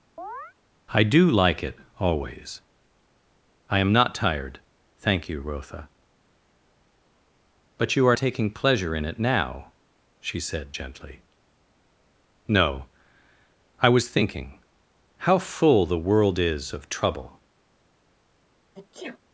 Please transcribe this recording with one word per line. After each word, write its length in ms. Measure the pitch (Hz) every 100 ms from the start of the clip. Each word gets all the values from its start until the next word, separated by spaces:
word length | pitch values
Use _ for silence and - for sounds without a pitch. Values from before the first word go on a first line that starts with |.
| _ - 381 494 640 _ _ _ -
"I 120 | 113
do 260 | 107 147 180
like 320 | 107 92 82
it, 140 | 78 - - -
always. 640 | 90 78 65 - - - _ _ _ _ _ _ _ _ _ _ _
I 80 | 98
am 160 | 98
not 220 | 110 - -
tired, 440 | 95 76 65 - _ _ _ _
thank 320 | 107 95 -
you, 100 | 76
Rotha." 480 | 69 71 - 78 76 _ _ _ _ _ _ _ _ _ _ _ _ _ _ _ _ _ _ -
"But 180 | 113 139
you 120 | 127
are 100 | 120
taking 340 | 131 - 107
pleasure 440 | - 135 123 87 80
in 100 | 78
it 140 | 95
now," 540 | 117 120 67 67 - _ _ _ _ _
she 200 | - 87
said 340 | - 80 71
gently. 520 | - 67 - 71 67 _ _ _ _ _ _ _ _ _ _ _ _ -
"No. 400 | 101 80 67 - _ _ _ _ _ _ _ _ _
I 80 | 123
was 180 | 123 -
thinking, 560 | - 107 71 67 - _ _ _ _ _ _ -
how 100 | 185
full 480 | - - 160 113
the 120 | 85 87
world 420 | 85 107 101 90
is 340 | 85 76 71
of 160 | - -
trouble." 520 | - 95 71 62 - _ _ _ _ _ _ _ _ _ _ _ _ _ - - - 311 - _